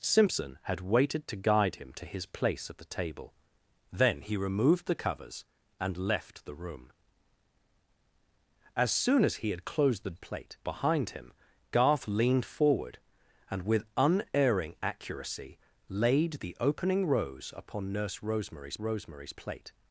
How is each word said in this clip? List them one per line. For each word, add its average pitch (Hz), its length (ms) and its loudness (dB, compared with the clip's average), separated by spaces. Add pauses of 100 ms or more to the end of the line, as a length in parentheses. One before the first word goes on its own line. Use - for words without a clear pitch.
Simpson 73 600 2
had 90 180 -2
waited 123 460 2
to - 80 -8
guide 104 400 2
him 65 180 -16
to - 120 -10
his 90 200 -8
place - 460 -2
at - 80 -14
the - 120 -16
table. - 420 -8 (600)
Then 92 280 2
he 104 140 -4
removed 101 520 2
the - 80 0
covers, 71 500 -6 (340)
and 92 180 -4
left - 480 -4
the - 80 -10
room. 73 380 -12 (1800)
As 123 160 2
soon 254 340 4
as 113 120 0
he 110 120 -2
had 87 160 -4
closed 139 380 2
the 87 140 -6
plate - 480 -10
behind 139 480 0
him, 60 220 -12 (400)
Garth 135 360 4
leaned 123 360 4
forward, 113 540 2 (520)
and 95 120 -2
with 107 240 2 (100)
unerring 131 840 2
accuracy 71 760 -6 (300)
laid 131 520 2
the 87 200 -6
opening 185 460 0
rose 80 500 -2
upon 98 380 -6
Nurse 104 280 -4
Rosemary's 98 560 -4
Rosemary's 101 540 -6
plate. - 440 -10 (180)